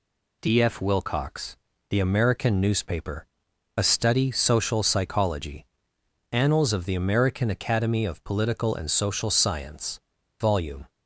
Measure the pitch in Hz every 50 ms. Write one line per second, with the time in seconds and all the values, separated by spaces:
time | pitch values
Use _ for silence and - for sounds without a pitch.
0 | _ _ _ _ _ _ _ _ - - 113 117 117 117 - - 95 98 98 95
1 | - - - 78 67 - _ - - - - _ _ _ _ _ _ _ - 101
2 | 92 92 98 104 117 123 123 - - 123 104 95 95 104 101 - - - 90 80
3 | - - 73 - - _ _ _ _ _ _ _ _ _ _ - 95 - - -
4 | - 117 120 131 135 131 120 - - - 120 117 - - 117 110 101 - - 104
5 | 95 - - 104 101 87 78 73 73 73 71 71 - _ _ _ _ _ _ _
6 | _ _ _ _ _ _ - 117 131 147 151 156 156 117 107 92 85 - 95 90
7 | 90 98 101 117 127 131 - - 123 110 92 - - - 117 113 117 113 117 110
8 | 110 95 78 - _ - 101 101 110 113 113 - 120 110 - - - - - -
9 | 104 101 98 - - 110 - - - 107 85 73 67 71 78 - - - - -
10 | _ _ _ _ _ _ _ _ - 107 104 95 85 76 69 69 69 - _ _
11 | _